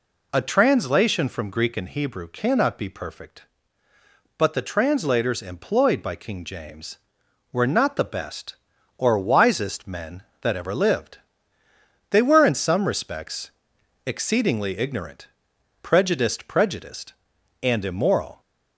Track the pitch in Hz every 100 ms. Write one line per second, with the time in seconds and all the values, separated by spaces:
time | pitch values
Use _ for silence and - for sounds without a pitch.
0 | _ _ _ 135 - - 247 269 135 147
1 | 226 - 135 - 104 113 117 107 92 143
2 | 143 98 85 - 233 262 135 - 98 -
3 | 85 - 78 - _ _ _ _ _ _
4 | _ _ _ - 156 - - - 262 294
5 | 160 120 120 117 98 87 - 220 269 131
6 | 95 87 - 92 87 92 76 76 - -
7 | _ _ _ _ _ 123 123 190 277 -
8 | 101 95 76 - - - _ _ _ _
9 | 127 107 95 143 240 190 98 - - 87
10 | 80 92 _ _ 120 92 87 113 214 131
11 | - - _ _ _ _ _ _ _ _
12 | _ 202 247 311 269 135 - 175 180 -
13 | - 80 80 - - _ _ _ _ _
14 | - - - 226 214 110 101 92 135 120
15 | 82 71 - _ _ _ _ _ - 170
16 | 190 151 117 - - 160 208 107 - -
17 | - _ _ _ _ _ 127 117 95 90
18 | 151 165 - - _ _ _